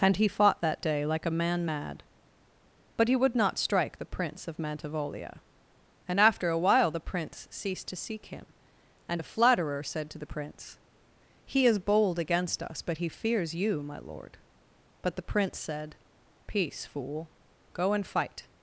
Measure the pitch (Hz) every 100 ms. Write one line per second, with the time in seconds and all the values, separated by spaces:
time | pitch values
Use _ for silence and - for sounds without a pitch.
0 | 190 180 214 - 208 - 165 - 160 147
1 | 147 160 170 165 170 175 170 147 147 147
2 | - _ _ _ _ _ _ _ _ -
3 | 226 254 262 240 202 - - 196 143 -
4 | - - 175 - - 151 156 151 151 156
5 | 147 - - - _ _ _ _ _ _
6 | - 185 214 208 175 165 180 247 180 160
7 | - 180 156 - - - 196 185 - 180
8 | - 214 - 139 - _ _ _ _ _
9 | - 170 160 - 240 214 156 143 143 160
10 | 151 156 - - 147 - - - _ _
11 | _ _ _ _ - 269 254 208 190 208
12 | 208 170 165 175 180 - 170 - - 160
13 | 170 - 220 226 160 170 214 156 147 147
14 | 62 76 50 - _ _ _ _ _ _
15 | 180 180 - 214 190 - - 151 151 -
16 | _ _ _ _ - 208 160 - - 143
17 | 131 151 160 _ _ _ _ - 190 208
18 | 190 170 147 - - _